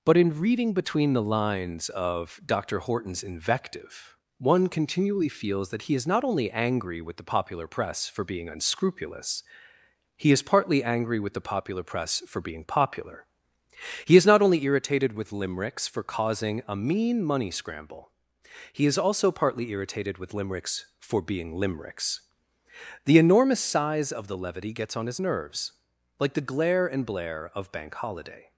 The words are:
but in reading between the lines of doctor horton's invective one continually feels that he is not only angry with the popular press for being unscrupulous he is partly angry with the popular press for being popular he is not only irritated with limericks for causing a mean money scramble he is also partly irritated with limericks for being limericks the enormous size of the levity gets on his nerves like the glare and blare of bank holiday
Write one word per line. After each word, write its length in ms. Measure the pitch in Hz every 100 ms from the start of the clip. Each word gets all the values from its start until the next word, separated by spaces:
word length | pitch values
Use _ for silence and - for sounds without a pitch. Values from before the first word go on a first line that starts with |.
but 140 | - 165
in 220 | 170 151
reading 340 | 202 247 233
between 400 | 190 180 156 147
the 80 | 127
lines 680 | 107 107 107 98 90 82 -
of 520 | 98 90 87 85 -
doctor 360 | - 104 - 98
horton's 420 | - 120 101 90
invective 920 | 98 87 80 123 - - - - - _ _ _
one 260 | 127 180
continually 640 | 185 160 151 175 202 202 156
feels 400 | - 101 98 95
that 140 | 110
he 100 | -
is 140 | 139 127
not 160 | 208
only 260 | 269 185 107
angry 500 | 113 120 127 95 85
with 180 | 82 -
the 60 |
popular 440 | - 107 - 87 80
press 420 | - 98 82 -
for 140 | -
being 260 | 92 90 85
unscrupulous 920 | 78 - - 190 - 80 85 - - - - - _ _ _ _ _
he 140 | 151
is 100 | 139
partly 420 | - 196 190 139
angry 360 | 117 117 117 117
with 160 | 101
the 120 | - -
popular 360 | 98 - 92
press 400 | 85 95 80 -
for 160 | 370 98
being 220 | 87 80
popular 640 | - 151 139 - - - _ _ _ _ _ - - - -
he 100 | 175
is 100 | 190
not 140 | 208
only 240 | 202 170
irritated 480 | 135 139 - 139 131
with 220 | 107 107
limericks 520 | 101 95 90 107 - -
for 160 | -
causing 600 | - - 110 107 110 107 -
a 100 | 101
mean 460 | 117 196 233 240
money 280 | 160 139 101
scramble 580 | - - 78 76 76 - _ _ _ _ - -
he 140 | - 147
is 120 | 147
also 320 | 185 208 196
partly 400 | - 143 123 117
irritated 460 | 101 98 - 98 92
with 160 | 92
limericks 540 | 104 98 90 - - - _
for 220 | - 110
being 340 | 82 95 82 82
limericks 680 | 98 80 - - - - _ _ _ _ _ - - -
the 140 | - 160
enormous 420 | 165 202 269 240
size 520 | - 156 147 156 143
of 160 | 123 101
the 100 | 95
levity 340 | 90 87 104
gets 240 | 113 110 120
on 120 | 113
his 120 | 123
nerves 540 | 190 110 73 - - _ _ _ _ _
like 140 | 139
the 140 | 151 131
glare 380 | 135 165 180 180
and 180 | 135
blare 460 | 117 95 85 80 82
of 200 | 101 95
bank 220 | 82 78
holiday 520 | - 117 87 - - -